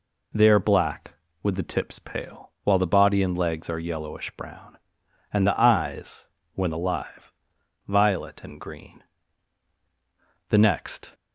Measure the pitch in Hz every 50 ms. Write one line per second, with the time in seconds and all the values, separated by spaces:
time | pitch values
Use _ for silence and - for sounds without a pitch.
0 | _ _ _ _ _ _ - 104 107 107 107 104 - 107 101 92 82 78 - -
1 | _ - _ _ _ _ _ _ - 101 95 92 87 - - - - _ - -
2 | _ - - - 71 - - - - _ _ _ _ 101 98 92 92 85 101 98
3 | 101 101 101 98 95 92 90 87 87 85 82 80 - - 82 82 82 85 82 78
4 | 78 76 78 80 - - _ - - - - - - - - _ _ _ _ _
5 | _ _ _ _ _ _ - 101 98 98 - - 117 123 110 87 78 71 73 80
6 | - - - - _ _ _ _ _ _ _ 95 92 85 78 80 87 92 87 73
7 | - - - - _ _ _ _ _ _ _ _ _ _ _ _ _ - 98 101
8 | 104 107 95 80 78 78 - - - - 73 78 - - 78 76 - - - -
9 | _ _ _ _ _ _ _ _ _ _ _ _ _ _ _ _ _ _ _ _
10 | _ _ _ _ _ _ _ _ _ _ - 104 107 104 80 - _ - - -
11 | - - _ _ _ _